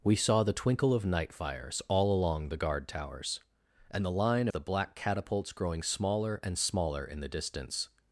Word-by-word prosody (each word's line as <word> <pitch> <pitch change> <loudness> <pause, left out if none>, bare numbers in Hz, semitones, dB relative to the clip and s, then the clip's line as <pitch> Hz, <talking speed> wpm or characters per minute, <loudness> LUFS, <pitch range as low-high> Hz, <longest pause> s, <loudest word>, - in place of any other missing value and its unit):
We 105 +1 +6
saw 110 +1 +5
the 105 -2 +2
twinkle 125 +3 +3
of 110 -4 0
night 85 -4 0
fires 65 -3 -5
all 100 +1 +4
along 80 -6 +1
the 80 - -5
guard 75 -4 -1
towers, - - -5 0.5
and 100 - -1
the 90 - 0
line 115 +6 +3
the - - -4
black 95 +5 -2
catapults 100 -1 -2
growing 85 -4 -3
smaller 105 +4 0
and 90 -3 -4
smaller 75 -8 +1
in 75 +2 -10
the 70 -1 -7
distance. - - -4
95 Hz, 185 wpm, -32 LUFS, 80-105 Hz, 0.5 s, We